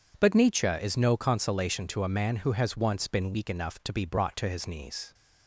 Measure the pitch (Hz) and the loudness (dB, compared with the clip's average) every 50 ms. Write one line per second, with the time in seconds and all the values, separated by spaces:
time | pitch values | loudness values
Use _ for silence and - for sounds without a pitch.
0 | _ _ - - 202 208 196 220 240 247 - - - 98 82 80 101 104 - 120 | _ _ 0 4 4 6 6 6 6 6 4 2 0 0 0 0 -2 -2 0 2
1 | 120 120 120 - - 135 120 107 - - 101 95 92 87 - - 95 85 - 107 | 4 4 4 4 2 0 0 2 0 0 0 0 0 -2 -2 -4 -6 -6 -2 -2
2 | 98 92 95 101 104 110 120 104 - 139 110 110 127 110 - 107 113 110 101 98 | -2 0 0 0 0 0 -2 -2 -2 -2 0 0 0 -2 0 0 0 0 0 -2
3 | - - - 98 92 95 98 110 104 - 95 87 82 82 - - _ - 104 113 | -4 -2 -2 -2 -2 0 -2 -4 -4 -4 -6 -4 -6 -6 -8 -8 _ -6 -4 -4
4 | 98 80 - 101 98 92 - - - 95 90 85 - - 85 78 71 71 - - | -4 -2 -2 -2 -2 -2 -4 -4 -6 -4 -4 -6 -6 -8 -10 -10 -12 -12 -12 -12
5 | - - _ _ _ _ _ _ _ | -14 -14 _ _ _ _ _ _ _